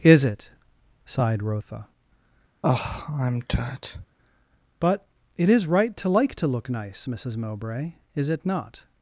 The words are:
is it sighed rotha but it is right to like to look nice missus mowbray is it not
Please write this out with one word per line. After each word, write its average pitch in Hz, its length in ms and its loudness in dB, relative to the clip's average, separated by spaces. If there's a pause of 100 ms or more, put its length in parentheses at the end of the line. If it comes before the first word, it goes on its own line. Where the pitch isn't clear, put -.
is 160 240 8
it 104 240 -6 (560)
sighed 113 380 0
rotha 107 440 -6 (3000)
but 175 280 0 (300)
it 175 120 4
is 220 160 6
right 196 320 0
to - 120 -2
like 233 260 2
to 160 140 -2
look 123 200 -4
nice 107 400 -8
missus 117 320 -6
mowbray 113 540 -8 (240)
is 143 140 -2
it 160 160 -4
not 180 400 -6 (160)